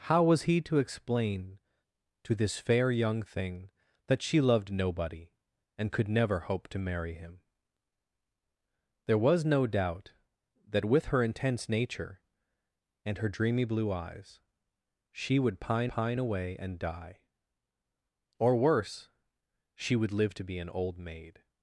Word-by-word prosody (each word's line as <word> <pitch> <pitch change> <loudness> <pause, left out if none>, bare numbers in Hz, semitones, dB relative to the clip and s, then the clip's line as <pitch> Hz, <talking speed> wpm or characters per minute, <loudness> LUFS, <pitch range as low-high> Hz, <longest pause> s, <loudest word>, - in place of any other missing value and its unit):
How 165 +2 +6
was 165 -2 +6
he 170 0 +3
to 155 -1 +1
explain 105 -7 -2 0.6
to - - 0
this 105 -4 0
fair 125 +1 +3
young 115 -2 +1
thing 95 -2 -7 0.4
that 130 0 +2
she 160 - +4
loved 115 -6 +3
nobody 85 -3 -4 0.5
and 105 0 -3
could 115 0 0
never 105 -5 +1
hope 95 -2 -4
to 100 - -6
marry 85 -3 -4
him? 85 +2 -17 1.6
There 110 - +4
was 155 +9 +4
no 140 -4 +4
doubt 95 -3 -3 0.5
that 105 0 0
with 150 +6 +5
her 130 - +5
intense 120 +1 -1
nature 110 -4 -3 0.9
and 105 -1 -4
her 110 -1 -1
dreamy 115 +5 +1
blue 110 -3 -1
eyes 95 +2 -9 0.7
she 135 - 0
would 120 -9 +1
pine 120 +2 -1
pine 120 0 -2
away 95 -7 -3
and 95 -2 -8
die. 85 0 -8 1.2
Or 120 +2 +5
worse, 120 - +2 0.7
she 125 - 0
would 110 -2 0
live 105 0 +1
to 100 - -9
be 90 -1 -7
an 85 -1 -8
old 90 +1 -5
maid. 80 -1 -14
105 Hz, 145 wpm, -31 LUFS, 95-120 Hz, 1.6 s, How